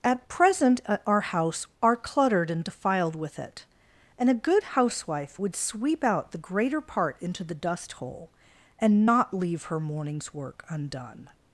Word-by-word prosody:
At 250 +1 +1
present 335 -9 +5 0.2
our 210 0 +4
house 165 -3 -2
are 230 0 +6
cluttered 235 - +2
and 165 0 -3
defiled 185 -3 -1
with 155 -1 -8
it, - - -12 0.5
and 250 +1 +3
a - - +6
good 340 - +3
housewife 160 - -2
would 195 -2 -4
sweep 290 +8 -1
out 210 -10 +1
the - - -9
greater 215 - -1
part 160 - -2
into 180 +2 -7
the 175 0 -8
dust 170 +3 -5
hole, 160 +6 -13 0.5
and 215 -1 +5
not 235 -2 +4
leave 175 -4 -3
her 160 -2 -4
morning's 150 -1 -7
work 140 -3 -11
undone. 140 -7 -10
185 Hz, 160 wpm, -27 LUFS, 160-240 Hz, 0.5 s, are